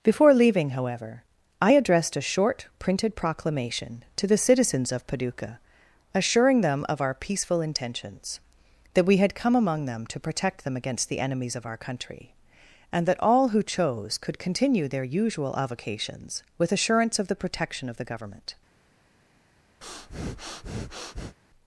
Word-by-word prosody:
Before 285 +7 +8
leaving, 230 - +5
however, 120 -3 -7 0.4
I 215 +9 +8
addressed 180 - +5
a 145 - -2
short 195 - 0
printed 195 +3 -1
proclamation 130 -7 -4
to 200 - 0
the 215 +1 +4
citizens 190 - +3
of 125 - -6
Paducah 125 -3 -7 0.5
assuring 235 +7 +5
them 145 -3 0
of 150 -1 -2
our 135 -1 -1
peaceful 175 +2 -2
intentions, 120 -9 -6 0.5
that 185 - +5
we 195 +1 +6
had 200 -1 +3
come 240 +1 +1
among 160 - +1
them 115 -2 -8
to - - -8
protect 190 +4 -4
them 135 -2 -5
against 125 -2 -3
the - - -5
enemies 130 -2 -3
of 120 -2 -10
our 115 0 -9
country, 125 -2 -12 0.6
and 170 0 0
that 185 - +1
all 255 +4 +5
who 215 -1 +3
chose 120 - -2
could 165 - -9
continue 190 - +1
their 135 -1 -4
usual 155 - -2
avocations 120 -5 -6 0.2
with 170 +2 0
assurance 225 +3 +3
of 200 - -2
the 200 - -2
protection 165 -7 -6
of 115 - -11
the 125 - -7
government. 115 -4 -12
160 Hz, 145 wpm, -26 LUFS, 125-200 Hz, 0.6 s, Before